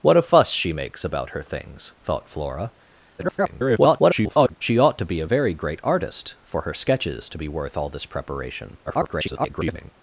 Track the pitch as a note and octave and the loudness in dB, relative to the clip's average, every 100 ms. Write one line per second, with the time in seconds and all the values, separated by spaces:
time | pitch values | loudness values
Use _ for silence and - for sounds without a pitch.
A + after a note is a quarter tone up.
0 | D3+ E3+ - E3 A#2+ - F2+ D2+ C2 - | 6 4 8 6 6 0 -2 -4 -6 -6
1 | E2+ D2 B1+ C#2+ - - - C#2+ - _ | -4 -4 -6 -10 -8 -10 -10 -14 -16 _
2 | - D#2 - D#2 C#2+ C2+ A2 _ _ _ | -4 -4 -4 -8 -6 -6 -8 _ _ _
3 | _ - F3 - G3 - C3 A2+ C#3+ - | _ -6 -6 -2 -4 -2 0 6 6 6
4 | E3+ C#3+ G#2+ - C3+ - - A#2 D3 - | 4 4 2 4 2 2 0 4 4 2
5 | F2 E2+ D#2+ C3 B2 D#2+ D2+ D#2 - F3+ | -2 -2 0 2 0 0 -4 -2 -2 -2
6 | - - - - _ D#2 E2 - - C3 | -2 -8 -12 -16 _ -6 -4 -4 0 0
7 | - B1 - D#2+ D2+ D2+ C#2+ E2 D2 C#2 | 0 -6 -10 -8 -6 -6 -6 -4 -6 -8
8 | - C#2+ D2 C#2 B1+ - G1+ - - - | -8 -8 -8 -8 -8 -10 -14 -12 -6 -4
9 | E3 E2+ - - D3+ - E2 - - _ | -2 -4 -6 -4 -6 -2 -4 -4 -16 _